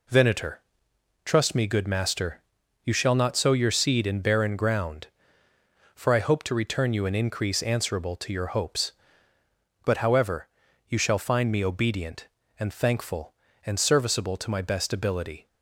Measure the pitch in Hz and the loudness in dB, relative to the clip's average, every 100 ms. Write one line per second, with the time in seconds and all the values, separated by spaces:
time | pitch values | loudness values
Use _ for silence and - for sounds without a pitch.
0 | _ 127 123 101 80 - _ _ _ _ | _ 6 6 2 -4 -10 _ _ _ _
1 | _ _ - 160 - 127 107 107 98 95 | _ _ 2 2 4 0 2 0 0 -2
2 | 92 - 87 - _ _ _ _ - 113 | -2 -2 -6 -6 _ _ _ _ -2 0
3 | 131 127 123 - 139 131 120 - - 123 | 2 2 2 2 2 4 2 2 0 0
4 | 104 98 98 107 107 101 107 110 85 78 | 0 0 2 2 2 0 0 0 -4 -8
5 | - _ _ _ _ _ _ _ _ - | -18 _ _ _ _ _ _ _ _ -4
6 | - 120 - 151 - 117 110 - 127 107 | 2 2 2 0 0 -4 -2 -2 0 0
7 | 95 101 117 - 104 92 113 117 - 98 | 0 0 -2 -2 -2 -2 -2 -2 -2 -4
8 | 87 90 - 92 90 113 82 - - _ | -4 -8 -6 -4 -2 -4 -4 -6 -6 _
9 | _ _ _ _ _ _ _ _ - 113 | _ _ _ _ _ _ _ _ -2 0
10 | 113 127 110 82 - _ _ _ _ 113 | 2 2 2 -4 -8 _ _ _ _ -2
11 | - 104 - 123 120 107 95 90 117 101 | 2 0 2 0 2 0 -2 0 -2 -2
12 | 82 80 - _ _ _ 104 - 120 117 | -8 -12 -20 _ _ _ -6 0 0 0
13 | - 85 76 _ _ _ - 101 - 147 | -4 -8 -8 _ _ _ -6 -2 2 2
14 | 120 - 95 92 - 101 90 95 - 95 | 2 -2 -2 -6 -4 -4 -2 -4 -2 -2
15 | 101 90 85 76 _ _ | -2 -2 -6 -12 _ _